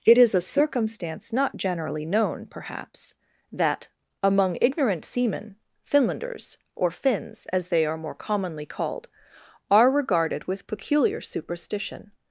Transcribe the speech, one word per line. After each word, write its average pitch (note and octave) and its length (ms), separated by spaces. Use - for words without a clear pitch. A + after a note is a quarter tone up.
It A3+ 120
is A#3+ 160
a F3+ 80
circumstance G#3+ 880
not B3+ 260
generally D#3+ 480
known, F3 420
perhaps, - 680
that, D#3 360
among G3 380
ignorant B3+ 440
seamen, A3+ 520
Finlanders, - 760
or F3 140
Finns, E3+ 640
as F3+ 140
they E3 180
are D#3 120
more D#3+ 180
commonly F3 500
called, - 420
are A#3 220
regarded F3 540
with F#3+ 220
peculiar - 540
superstition. - 880